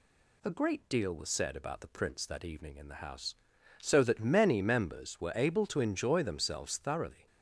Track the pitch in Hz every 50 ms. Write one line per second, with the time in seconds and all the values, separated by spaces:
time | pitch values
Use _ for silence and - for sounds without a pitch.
0 | _ _ _ _ _ _ _ _ - 208 170 - 285 330 302 - _ _ - 120
1 | 101 92 85 76 - - - - 92 71 67 69 - - 65 - - - _ -
2 | 104 76 65 - - - 73 - - 87 80 76 80 76 69 69 71 71 71 -
3 | 78 73 67 65 - - - _ _ _ _ _ _ - - - - - - 147
4 | 127 117 113 - 110 117 156 202 226 190 127 101 95 107 120 123 101 76 64 65
5 | 65 - - - 87 85 - 110 131 160 165 220 208 - - 151 120 110 98 -
6 | - 117 156 180 151 101 76 71 - - 76 - 69 - - - - 139 151 165
7 | 123 73 - - - _ _ _